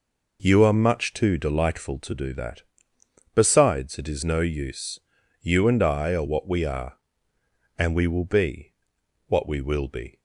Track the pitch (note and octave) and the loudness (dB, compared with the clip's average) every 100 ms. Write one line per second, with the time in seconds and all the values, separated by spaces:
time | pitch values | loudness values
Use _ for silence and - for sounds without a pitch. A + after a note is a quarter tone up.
0 | _ _ _ _ F#2+ G2 G#2+ G#2+ A2+ A#2+ | _ _ _ _ 4 6 6 6 2 0
1 | - - G#2+ E2+ D2+ D2+ E2 - - C#2 | -6 -2 0 0 -2 0 0 -2 -10 -10
2 | - C2+ C2+ C2 A#1 - _ _ _ _ | -8 -8 -8 -8 -10 -14 _ _ _ _
3 | _ _ _ - G#2+ D3+ C#3 C#2+ C2 - | _ _ _ 2 4 4 4 2 -6 -10
4 | D2+ C#2+ E2 D#2+ E2+ D2+ C2+ - - - | -8 -6 -2 0 -2 -4 -8 -10 -14 -14
5 | _ _ _ _ F2 F2+ G#2+ A#2+ E2+ D2 | _ _ _ _ 0 2 4 2 0 0
6 | D#2 F2+ D2 D2+ - F2 D2+ C2 B1+ _ | -2 -2 -2 -4 -2 -2 -2 -6 -10 _
7 | _ _ _ _ _ _ _ - E2+ E2 | _ _ _ _ _ _ _ -4 -2 0
8 | E2+ E2+ F2 G#2 E2+ D2 - _ _ _ | 0 -2 0 0 0 -6 -20 _ _ _
9 | _ _ _ F2+ - D2 C2+ D2 C2+ A#1+ | _ _ _ -2 0 -6 -2 -4 -4 -8
10 | A#1 _ | -12 _